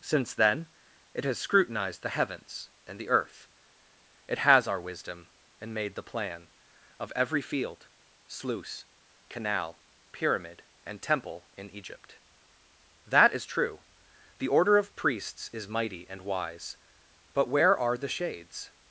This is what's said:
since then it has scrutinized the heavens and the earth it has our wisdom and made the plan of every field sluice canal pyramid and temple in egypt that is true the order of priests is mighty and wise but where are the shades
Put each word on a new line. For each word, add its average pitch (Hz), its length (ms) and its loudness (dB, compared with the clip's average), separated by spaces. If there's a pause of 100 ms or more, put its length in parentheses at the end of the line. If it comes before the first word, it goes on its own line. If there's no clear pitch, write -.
since 135 320 2
then 113 340 4 (460)
it 127 100 -4
has 131 140 -2
scrutinized 110 640 0
the 120 160 -4
heavens - 540 -6 (160)
and 98 120 -14
the 107 100 -8
earth - 380 0 (800)
it - 120 -2
has 131 280 8
our 98 140 -2
wisdom 87 460 -10 (340)
and 110 140 -8
made 107 180 -2
the 98 160 -10
plan 90 400 -6 (500)
of 104 160 -6
every 131 280 0
field 113 440 -4 (380)
sluice - 600 -8 (440)
canal 98 500 -4 (320)
pyramid 95 520 -2 (240)
and 101 160 -10
temple 90 520 -4
in 98 140 -12
egypt - 480 -16 (880)
that 143 260 6
is - 140 -6
true 87 360 -4 (580)
the 131 80 -4
order 170 280 6
of 202 200 2
priests - 580 -2
is 107 140 -8
mighty 104 420 -4
and 95 140 -10
wise 90 540 -4 (540)
but 135 160 2
where 143 300 4
are 120 220 0
the 135 100 -4
shades 95 640 -6 (180)